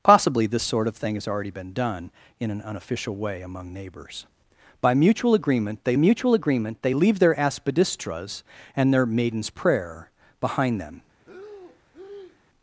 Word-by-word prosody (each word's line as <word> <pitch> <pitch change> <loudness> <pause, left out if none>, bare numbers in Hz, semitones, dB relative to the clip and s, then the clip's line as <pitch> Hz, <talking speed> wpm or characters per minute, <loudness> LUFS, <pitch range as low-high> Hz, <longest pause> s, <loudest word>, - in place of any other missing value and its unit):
Possibly 170 - +7
this 115 +1 -2
sort 115 -2 0
of 110 - -4
thing 110 -2 -4
has 105 - -8
already 100 -1 -4
been 95 -1 -13
done 100 -7 -4 0.3
in 115 - -4
an 105 0 -7
unofficial 110 +2 -7
way 100 -3 -6
among 90 -1 -13
neighbors. 95 -1 -13 0.6
By - - +4
mutual 220 - +4
agreement 120 - -1
they 125 -1 +1
mutual 230 - +4
agreement 120 - -1
they 130 -1 0
leave 190 +9 +3
their 165 -5 +5
aspidistras 145 +5 -2 0.3
and 135 0 +3
their 130 -1 +4
"Maiden's 115 -1 -2
Prayer" - - -2 0.3
behind 125 -6 -1
them. 80 -4 -14
115 Hz, 145 wpm, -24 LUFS, 105-140 Hz, 0.6 s, Possibly